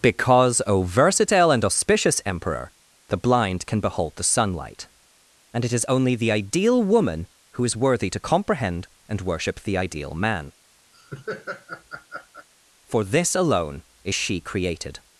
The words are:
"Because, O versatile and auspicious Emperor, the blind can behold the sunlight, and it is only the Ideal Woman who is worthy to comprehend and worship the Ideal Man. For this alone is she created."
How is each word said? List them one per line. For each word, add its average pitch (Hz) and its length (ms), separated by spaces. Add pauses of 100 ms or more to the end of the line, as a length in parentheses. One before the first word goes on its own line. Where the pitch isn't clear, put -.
"Because, 127 640
O 98 160
versatile 170 680
and 117 140
auspicious - 600
Emperor, 82 460 (380)
the 104 80
blind 104 480
can 107 160
behold 92 340
the - 80
sunlight, 85 640 (680)
and 120 120
it 117 80
is 120 140
only 131 280
the 110 160
Ideal 180 520
Woman 135 440 (240)
who 123 120
is 117 120
worthy 113 340
to 104 100
comprehend 123 680 (200)
and 98 140
worship 90 380
the 95 180
Ideal 76 360
Man. 82 380 (2250)
For 110 200
this 139 300
alone 90 480 (200)
is 95 120
she - 280
created." 87 600 (180)